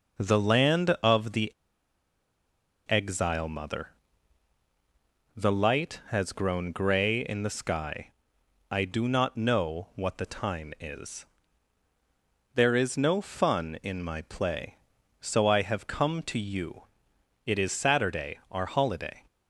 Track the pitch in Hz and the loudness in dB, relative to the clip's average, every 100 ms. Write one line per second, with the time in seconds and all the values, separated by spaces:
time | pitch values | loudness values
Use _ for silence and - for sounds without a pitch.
0 | _ - 98 107 104 117 139 165 180 - | _ -6 2 4 6 4 6 4 2 2
1 | 113 113 110 110 107 _ _ _ _ _ | 4 4 2 -4 -4 _ _ _ _ _
2 | _ _ _ _ _ _ _ _ - 107 | _ _ _ _ _ _ _ _ 2 2
3 | 101 90 87 82 80 78 76 - - _ | 2 -2 0 0 -2 -6 -6 -8 -8 _
4 | _ _ _ _ _ _ _ _ _ _ | _ _ _ _ _ _ _ _ _ _
5 | _ _ _ 107 101 101 104 135 160 - | _ _ _ 0 2 4 4 2 -2 -12
6 | - 107 92 - 95 90 87 82 98 95 | -4 -2 -2 -2 -2 0 -4 0 2 4
7 | 104 113 131 104 104 - - 82 76 76 | 2 0 -4 -4 -4 -4 -4 -4 -4 -10
8 | - _ _ _ _ _ _ 98 95 113 | -14 _ _ _ _ _ _ -2 -2 -2
9 | 120 131 127 - 113 117 82 80 - - | 2 2 2 0 2 2 0 -4 -10 -4
10 | 95 - 92 - 104 85 76 - 78 71 | -4 -4 -8 -4 -4 -4 -8 -12 -12 -12
11 | - - - _ _ _ _ _ _ _ | -14 -16 -18 _ _ _ _ _ _ _
12 | _ _ _ _ _ 123 120 120 127 - | _ _ _ _ _ 2 4 4 0 2
13 | 143 196 - - 175 101 80 78 101 92 | 2 2 -4 0 2 2 -2 -8 -6 -6
14 | 85 78 - - 92 76 - _ _ _ | -4 -6 -10 -4 -2 -2 -6 _ _ _
15 | _ _ - 113 104 104 98 107 - - | _ _ -2 2 4 4 2 -4 -6 -2
16 | 147 165 - 123 101 98 80 - - _ | 0 0 -4 -6 -4 -4 -6 -10 -20 _
17 | _ _ _ _ - 101 95 - 139 143 | _ _ _ _ -4 0 0 0 0 2
18 | 98 82 71 - _ 92 92 - 139 85 | 0 -4 -8 -12 _ -6 -2 0 0 -2
19 | 71 - _ _ | -8 -12 _ _